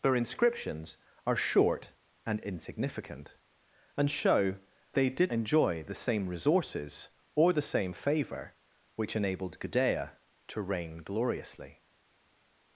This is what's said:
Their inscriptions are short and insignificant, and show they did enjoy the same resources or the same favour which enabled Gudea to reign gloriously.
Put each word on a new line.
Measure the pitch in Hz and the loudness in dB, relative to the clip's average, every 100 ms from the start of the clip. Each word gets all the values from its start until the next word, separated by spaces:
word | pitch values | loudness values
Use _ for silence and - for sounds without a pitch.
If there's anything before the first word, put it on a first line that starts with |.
Their | 139 | 4
inscriptions | 127 117 - 170 - 92 78 80 - _ _ - | 2 0 2 2 2 -6 -6 -8 -10 _ _ -2
are | |
short | 120 - 208 98 80 - _ _ _ | 0 2 4 4 2 -6 _ _ _
and | - 107 | -4 -4
insignificant, | 104 87 - - 139 - - 69 71 - _ _ _ _ _ | -4 -6 -6 -4 -4 -4 -8 -12 -12 -20 _ _ _ _ _
and | - 143 | -2 0
show | - 202 123 98 95 _ _ _ | 2 4 4 2 -2 _ _ _
they | 139 131 | 0 0
did | 131 180 | 2 0
enjoy | 113 110 156 120 82 | 0 2 4 4 0
the | 80 | -4
same | 101 - 110 92 | -2 0 0 0
resources | 87 139 175 - 82 73 - - _ _ | 0 2 2 0 -4 -4 -4 -6 _ _
or | - 175 | 2 4
the | 156 | 4
same | 143 120 92 | 2 0 0
favour | 90 - 156 - 67 69 _ _ _ _ | -2 -2 0 -2 -6 -10 _ _ _ _
which | - 110 110 | -6 -2 0
enabled | 101 92 92 - | 0 -2 -4 -6
Gudea | 90 123 131 82 71 - _ _ - | -2 2 2 0 -4 -10 _ _ -8
to | - | -6
reign | 95 92 82 82 | -2 -2 -4 -10
gloriously. | 80 104 123 82 - - 69 - _ _ _ _ _ _ _ _ _ | -6 -2 0 -2 -6 -12 -14 -16 _ _ _ _ _ _ _ _ _